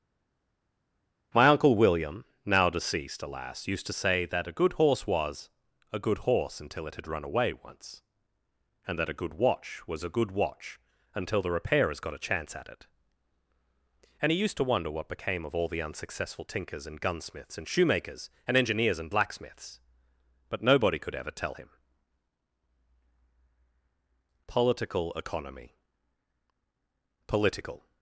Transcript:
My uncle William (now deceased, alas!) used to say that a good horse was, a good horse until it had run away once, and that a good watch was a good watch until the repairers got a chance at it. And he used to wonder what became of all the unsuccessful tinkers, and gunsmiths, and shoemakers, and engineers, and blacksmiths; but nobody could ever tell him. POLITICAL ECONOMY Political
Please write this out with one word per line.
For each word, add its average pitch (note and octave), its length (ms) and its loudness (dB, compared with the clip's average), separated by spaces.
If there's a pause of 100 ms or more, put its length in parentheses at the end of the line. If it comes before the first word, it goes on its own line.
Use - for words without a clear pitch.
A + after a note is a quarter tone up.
(1300)
My A#2+ 120 8
uncle C#3+ 280 8
William F2 500 4 (200)
(now F#2+ 240 6
deceased, D#2+ 540 -4
alas!) C2 440 -10
used F#2+ 200 -4
to G#2 60 -6
say F2+ 340 0
that F2 200 -4
a E2+ 60 -8
good F3 200 2
horse C#3+ 340 2
was, D2+ 420 -2 (420)
a A2 80 -4
good G#2 200 0
horse F#2+ 420 0
until D#2 260 -10
it D2 80 -10
had - 120 -12
run D#2 180 -4
away F2+ 300 0
once, - 480 -20 (840)
and F2 120 -4
that D#2+ 100 -2
a D#2 100 -8
good E2 140 -6
watch - 540 -2
was E2 160 -6
a F2 80 -6
good A2 200 0
watch - 480 -4 (360)
until G2+ 260 -2
the F2+ 80 -4
repairers F2 520 0
got D#2 120 -8
a C#2+ 60 -12
chance E2 360 -4
at C2+ 140 -14
it. - 160 -20 (1400)
And D3+ 100 2
he D#3+ 60 4
used G3+ 220 0
to C#3 80 0
wonder F#2+ 260 2
what D#2 160 -6
became F2+ 380 -4
of D2+ 100 -6
all E2+ 140 0
the E2 120 -2
unsuccessful - 640 -8
tinkers, D#2+ 460 -8
and D#2 120 -12
gunsmiths, D#2+ 580 -6
and E2 100 -10
shoemakers, G2 600 2 (200)
and B2+ 100 4
engineers, A2+ 400 2
and D#2+ 100 -8
blacksmiths; - 720 -4 (680)
but G#2+ 120 -4
nobody A2+ 360 6
could - 160 -8
ever C#2 160 -6
tell - 240 -6
him. - 200 -16 (2750)
POLITICAL A2 720 2
ECONOMY C#2 580 -8 (1500)
Political - 560 0 (180)